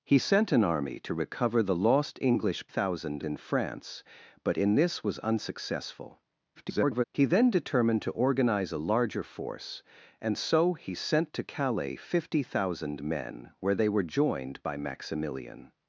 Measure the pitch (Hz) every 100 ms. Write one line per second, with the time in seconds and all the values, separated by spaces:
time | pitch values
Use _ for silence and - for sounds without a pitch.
0 | - 139 - 196 220 131 95 80 69 57
1 | - 80 78 - 120 117 98 87 107 135
2 | 147 - 131 117 101 87 - - 98 87
3 | 78 73 76 73 - 135 85 57 - -
4 | - - - _ 98 85 101 110 170 -
5 | 104 95 - 113 - - - 76 - -
6 | 60 - _ _ _ - - - 135 120
7 | 120 - 131 180 254 196 - 131 117 113
8 | - - 131 127 123 104 92 80 82 113
9 | 120 - - - 64 53 - - _ -
10 | - _ 113 107 - 160 175 170 - -
11 | - 151 175 - - - 135 107 69 67
12 | - 175 - 156 131 113 95 85 76 71
13 | 73 78 58 58 60 _ 95 98 107 104
14 | 85 - 147 80 65 67 78 73 71 67
15 | - 78 78 65 58 55 64 _